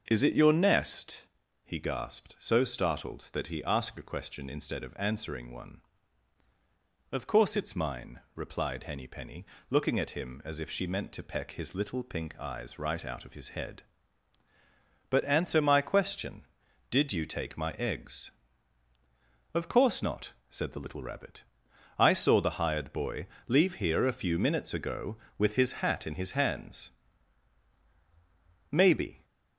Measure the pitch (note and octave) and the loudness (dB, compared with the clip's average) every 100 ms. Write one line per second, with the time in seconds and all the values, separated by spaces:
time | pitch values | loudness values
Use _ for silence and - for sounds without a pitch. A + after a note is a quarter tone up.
0 | - A2 C#3+ C3 D3+ D#3 G3 F2+ - - | 2 4 6 8 6 8 6 4 2 -4
1 | - - - _ _ _ _ D#2 D#2 B1+ | -4 -14 -18 _ _ _ _ -4 -4 -4
2 | A1+ - - - - A2+ C3 - F2 D2 | -4 -8 -10 -10 2 2 2 0 0 0
3 | B1+ A#1 - D2+ D#2+ D#2+ D#2 G#2+ A#2 - | -4 -10 -6 -6 -4 -4 0 0 0 -10
4 | - D2 - - C2+ D2 - C#2 C2+ - | -8 -8 -6 -10 -8 -8 -6 -6 -6 -4
5 | G2+ G#2+ - C2+ A#1+ A#1+ G1+ - _ _ | -2 -2 -4 -8 -10 -12 -14 -18 _ _
6 | _ _ _ _ _ _ _ _ _ _ | _ _ _ _ _ _ _ _ _ _
7 | _ C3 - G#3+ G#3 G#3+ - F2+ D2+ B1+ | _ -6 2 4 4 2 -2 -2 -2 -4
8 | G#1+ A#1+ _ - D#2 - D2 C2 - C#2+ | -10 -18 _ -8 -6 -2 -2 -4 -8 -10
9 | B1+ - B1 C#2+ - - _ C#3 D#3 A2+ | -10 -12 -12 -12 -16 -20 _ 0 2 0
10 | E2 D2 B1+ C2 D#2 D#2 D#2 - F2 F#2+ | -2 -4 -8 -10 -8 -6 -6 -4 -2 -2
11 | - - - D2 C#2 - D#2+ F#2 G#2 B2+ | -4 -10 -6 -8 -6 -8 -6 -4 -4 -4
12 | B2 E2 D#2+ - C#2+ A#1 A#1+ - D2+ E2 | -6 -6 -6 -8 -8 -8 -10 -6 -4 -2
13 | C2 A#1+ C2 D2+ C#2 E2+ A#1 G#1+ _ _ | -6 -10 -12 -12 -8 -8 -8 -10 _ _
14 | _ _ _ _ _ _ _ _ _ _ | _ _ _ _ _ _ _ _ _ _
15 | _ C3 C#3+ D3 F3+ D#3+ D3 C#3+ C#3 G3 | _ 0 4 0 4 2 6 4 4 2
16 | - - - - - _ _ _ _ B2+ | 2 -6 -8 -10 -20 _ _ _ _ 0
17 | D3 F2+ D#2 - C2 - D#2+ - A#2 C#2+ | 2 -2 -2 -4 -6 -4 -4 -2 -4 -4
18 | - - - _ _ _ _ _ _ _ | -4 -4 -4 _ _ _ _ _ _ _
19 | _ _ _ _ _ E3+ E3+ A#3+ C4 - | _ _ _ _ _ -2 4 6 6 4
20 | F2 C2 - - _ - D#2 D2 C#2 D2 | -2 -2 -10 -14 _ -4 -4 -4 -8 -8
21 | B1 G#1+ - - _ _ _ _ - - | -8 -10 -14 -18 _ _ _ _ -16 4
22 | B2 F3+ - A2 E2+ - E2 D2+ D2 D#2 | 4 6 6 6 6 0 0 0 -2 -4
23 | C#2 A#1 E2+ - - C3 F3+ - F#2 E2 | -2 -4 -8 -14 2 4 4 2 2 2
24 | B2+ - F2+ E2 B2 E3+ - E2+ C#2+ A1+ | 2 0 0 2 2 0 -4 -4 -4 -4
25 | C2+ A2+ - - G#2 - B2+ - F3 F2 | -6 -10 -16 0 2 4 2 2 -2 -2
26 | - D2 F#2 C#3 B2+ C2 G1+ - - _ | -4 -4 -4 0 -2 -2 -8 -10 -10 _
27 | _ _ _ _ _ _ _ _ _ _ | _ _ _ _ _ _ _ _ _ _
28 | _ _ _ _ _ _ _ D3+ F#3+ C3+ | _ _ _ _ _ _ _ 6 6 6
29 | A#1 - _ _ _ | 0 -6 _ _ _